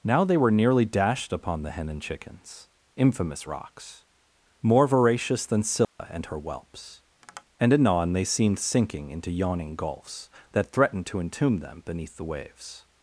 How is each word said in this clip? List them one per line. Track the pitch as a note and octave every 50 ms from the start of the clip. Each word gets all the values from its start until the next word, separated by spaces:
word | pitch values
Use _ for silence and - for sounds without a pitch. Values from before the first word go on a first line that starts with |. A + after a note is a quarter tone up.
| -
Now | A2 A#2+ D#3 G3
they | F#3 F3+
were | D#3+ C3 A#2
nearly | G#2+ G#2+ A2 B2 C3 B2+ A#2
dashed | G#2+ - G2+ G2 G#2 B2+ - - -
upon | F2+ D#2 - F2 E2+ D#2
the | D2 D2
Hen | D2 E2+ D#2 D#2
and | D#2 D2+
Chickens | - - D2 - - - - - _ - - - - _ _ _ _ _ _
(infamous | - C3 C3+ B2+ - F#2 D#2+ D2 - -
rocks! | D#2 D2+ - - - _ - - - - - _ _ _ _ _ _ _ _ _ _ _ _
more | - A2+ A2+ B2+ C#3+
voracious | C3 C3+ C3 A#2+ A#2 A#2 A#2+ - - C3 A#2 -
than | - A#2 G#2+
Scylla | G#2+ - - - A#2 - _ - - -
and | E2 E2 D#2+
her | - D#2+ D#2
whelps!); | D2 D#2 C#2+ B1+ - _ - - - - - - _ _ _ _ _ - _ - _ _ _ _
and | A#2+ A#2+
anon | C3+ D3+ C3+ G#2+ F2+ F2 E2+ F2 F2+
they | F#2 F#2
seemed | - - - A2+ G#2 G2
sinking | - - - - B2+ A2 G2+ - D2+ D2 C#2
into | C#2 E2 - F2+
yawning | F2 F2 F#2+ F2+ F2+ F2 D#2+ D2+ D#2
gulfs, | D#2 E2 D#2 C#2 - _ - - - - _ _ - - _ -
that | G#2+ G2 -
threatened | - B2+ C#3 - - F#2+ F2
to | - - F#2+
entomb | E2+ E2 - - D3 C#3 A2+
them | E2+ D#2 C#2 - - -
beneath | - E2+ E2+ D#2+ - -
the | - F2
waves. | D#2+ D#2 C#2+ - - _ - - - - - _ _ _ _